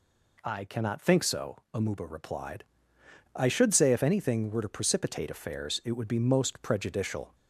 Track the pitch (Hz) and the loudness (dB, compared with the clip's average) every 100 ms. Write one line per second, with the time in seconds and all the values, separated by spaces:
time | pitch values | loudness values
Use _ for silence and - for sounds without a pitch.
0 | _ _ _ _ 120 101 101 - 110 - | _ _ _ _ -6 -6 -4 -2 -2 0
1 | - 180 - 73 69 64 _ 110 107 101 | 4 4 2 -4 -8 -12 _ -2 -2 -2
2 | 82 78 - 76 69 78 - _ _ _ | -8 -12 -8 -8 -8 -12 -16 _ _ _
3 | - - _ - 127 - 247 - 143 120 | -20 -20 _ 0 0 4 4 6 6 6
4 | 135 202 139 113 110 113 107 - 110 - | 4 2 0 0 0 -2 -4 -4 -2 0
5 | - - 76 - - 71 73 - 117 117 | -2 -4 -6 -8 -8 -8 -6 -6 -4 -6
6 | 113 117 120 135 127 - - 107 98 98 | -2 0 4 4 2 -6 -2 -2 0 -2
7 | 92 78 64 _ | -4 -6 -10 _